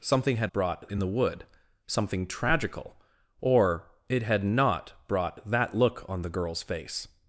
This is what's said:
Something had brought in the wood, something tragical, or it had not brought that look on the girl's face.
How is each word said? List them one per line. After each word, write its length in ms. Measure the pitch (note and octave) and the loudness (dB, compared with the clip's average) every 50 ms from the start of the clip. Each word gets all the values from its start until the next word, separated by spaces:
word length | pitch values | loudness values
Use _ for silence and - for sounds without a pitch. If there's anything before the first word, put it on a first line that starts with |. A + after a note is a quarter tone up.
Something 360 | - - C#3 C3 B2 C#3 B2 | 2 2 2 2 2 2 0
had 140 | A2 A2+ G2+ | 0 0 0
brought 360 | - G2 F#2 F2+ E2 - - - | 0 0 0 0 -2 -4 -8 -6
in 120 | G2+ G2 | -2 -2
the 80 | G2 | 0
wood, 380 | F#2 G2+ B2 B2 F2 - - - _ _ _ _ _ _ _ _ | 0 0 0 0 0 0 -4 -14 _ _ _ _ _ _ _ _
something 400 | - - A#2 G#2 F#2+ - F#2 F2+ | -4 -2 -2 -2 0 -2 -4 -4
tragical, 680 | - - - - B2 E3 D3 A2+ G2+ - D2+ - - - - _ _ _ _ _ _ _ _ | -4 -6 -2 2 2 2 2 2 -4 -6 -10 -14 -14 -20 -20 _ _ _ _ _ _ _ _
or 480 | - C3 C3 A#2+ G2+ F2+ E2+ D#2+ - - - _ _ | 0 4 4 6 6 4 2 -2 -6 -16 -20 _ _
it 140 | _ B2+ B2 | _ -2 -2
had 220 | A2+ G#2+ A2 G2+ G2 | 0 2 0 2 2
not 500 | G2 G#2+ B2+ C#3 B2+ F2+ D2+ - - - - - | 2 2 2 2 2 0 -2 -6 -14 -20 -20 -6
brought 360 | - G2+ F#2 F2+ E2+ - - - G#2 | -2 0 0 0 -2 -6 -8 -6 -2
that 240 | A2 A#2+ A#2+ - - | 0 0 0 0 2
look 340 | A2 A#2+ A#2 A#2+ - - | 2 2 2 2 -2 -10
on 140 | - F#2+ F2+ | -6 -6 -4
the 80 | E2+ F2 | -4 -4
girl's 320 | E2 F#2+ F2 E2 E2 - | -2 -2 -2 -2 -4 -6
face. 480 | - - F#2 E2 C#2+ - - - - - _ _ _ | -6 -6 -6 -6 -6 -10 -12 -12 -12 -14 _ _ _